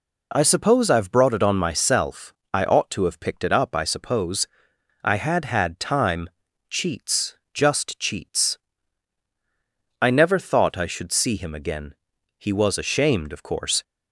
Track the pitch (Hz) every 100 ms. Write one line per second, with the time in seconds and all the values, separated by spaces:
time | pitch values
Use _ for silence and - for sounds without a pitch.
0 | _ _ _ 139 147 175 202 247 220 120
1 | 95 123 131 107 101 98 85 82 - 120
2 | 73 - - _ _ 95 95 143 - -
3 | 90 - - - 87 104 135 78 80 -
4 | - 120 87 98 - _ _ _ _ _
5 | - 101 117 175 131 110 87 85 - 143
6 | 107 85 85 _ _ _ _ - 180 123
7 | - - - _ _ - 147 139 - -
8 | - 98 - - - - _ _ _ _
9 | _ _ _ _ _ _ _ _ _ _
10 | 123 127 170 190 - 123 87 95 85 -
11 | 87 - 131 98 87 78 73 76 73 -
12 | _ _ _ _ 104 98 104 - - -
13 | 151 107 73 76 - 82 80 - _ _
14 | _